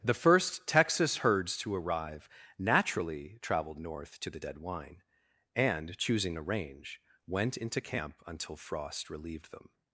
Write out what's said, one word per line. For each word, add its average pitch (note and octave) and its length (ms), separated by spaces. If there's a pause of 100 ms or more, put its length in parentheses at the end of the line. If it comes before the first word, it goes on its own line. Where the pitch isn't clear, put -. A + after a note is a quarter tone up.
The A#2 120
first - 500
Texas D#3+ 520
herds F#2+ 400
to G#2 180
arrive D#2+ 520 (300)
naturally F#2 840
traveled D#2 380
north D#2 420
to - 100
the D#2+ 80
dead D2 220
wine, D#2+ 440 (540)
and, F2 420
choosing G2 400
a D#2+ 60
range, D2+ 580 (260)
went G2 300
into A#2 240
camp - 480
until D#2+ 300
frost - 520
relieved D#2+ 440
them. - 180 (220)